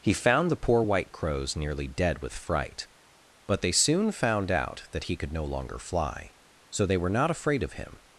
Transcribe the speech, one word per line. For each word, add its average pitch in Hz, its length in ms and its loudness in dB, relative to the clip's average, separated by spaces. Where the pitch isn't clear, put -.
He 104 120 4
found 139 360 4
the 156 60 2
poor 117 260 4
White 101 320 2
Crows 69 440 -2
nearly 76 300 -4
dead 76 360 0
with 65 100 -6
fright, - 560 -4
but 101 140 0
they 92 100 0
soon 190 420 4
found 107 380 0
out - 420 0
that 80 120 -6
he 90 120 -4
could 73 160 -6
no 80 120 -2
longer 67 340 -6
fly, - 540 -4
so 104 160 0
they 92 100 2
were 87 140 2
not 127 200 2
afraid 147 320 0
of - 120 -4
him. - 260 -12